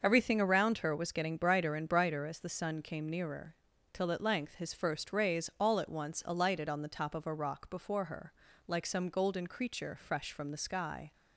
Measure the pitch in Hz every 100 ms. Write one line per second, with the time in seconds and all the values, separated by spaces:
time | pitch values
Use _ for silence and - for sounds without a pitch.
0 | 196 240 - 220 190 190 220 226 165 151
1 | 170 - 160 165 175 185 165 151 160 170
2 | 175 151 147 165 170 - 165 160 - 156
3 | 156 170 165 143 160 - _ _ _ -
4 | 180 170 214 196 143 - 165 - 175 147
5 | - 202 208 165 160 _ 214 214 - 156
6 | 147 - - 175 180 175 151 147 151 -
7 | 151 160 156 156 147 143 - 180 - 202
8 | 170 - - _ - - - 170 - 185
9 | 180 190 196 185 175 - 247 - 147 170
10 | - 147 - - 143 151 - 185 160 -
11 | 156 _ _